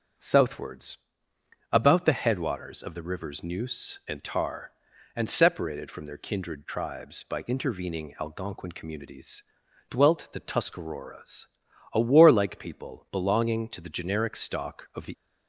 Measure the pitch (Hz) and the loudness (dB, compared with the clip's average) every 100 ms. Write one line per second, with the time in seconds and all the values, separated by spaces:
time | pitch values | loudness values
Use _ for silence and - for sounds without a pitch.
0 | _ _ - 139 127 - 65 65 - - | _ _ 4 4 4 -2 -10 -6 -8 -8
1 | _ _ _ _ _ _ _ 113 131 175 | _ _ _ _ _ _ _ 4 6 6
2 | 170 139 120 98 80 71 65 67 92 82 | 4 2 0 2 0 -4 -8 -10 -8 -8
3 | 82 90 80 71 85 90 127 - - - | -6 -4 -6 -6 -4 -4 -4 -2 -4 -6
4 | - 73 - 92 78 - - _ _ - | -10 -10 -4 -2 -2 -6 -14 _ _ -20
5 | - - 113 - 170 - 82 73 76 - | -12 -6 0 4 4 4 -4 -4 -8 -10
6 | 73 73 - 101 90 76 - - 80 67 | -10 -10 -4 -4 -4 -8 -6 -6 -4 -6
7 | 67 - - 76 - 127 147 92 90 82 | -8 -10 -6 -6 -2 -2 -2 -2 -4 -4
8 | 78 - 78 78 98 - 90 - 80 78 | -8 -8 -8 -6 -6 -6 -10 -8 -10 -8
9 | 69 69 - - _ _ _ _ _ 123 | -10 -12 -10 -10 _ _ _ _ _ 4
10 | 143 165 - - - 120 - - 80 73 | 4 4 -6 -12 -4 -2 -2 -6 -8 -8
11 | 65 - - - - _ _ _ - 110 | -10 -14 -10 -10 -10 _ _ _ -2 0
12 | 117 147 165 113 101 - 90 - 69 67 | 6 10 10 10 2 -2 -10 -10 -12 -14
13 | _ 98 92 110 117 113 110 - 82 - | _ 0 2 2 2 0 -4 -8 -8 -6
14 | 87 104 113 - - 76 73 - - - | -2 -2 -2 -2 -4 -4 -6 -10 -14 -12
15 | 80 90 _ _ | -10 -12 _ _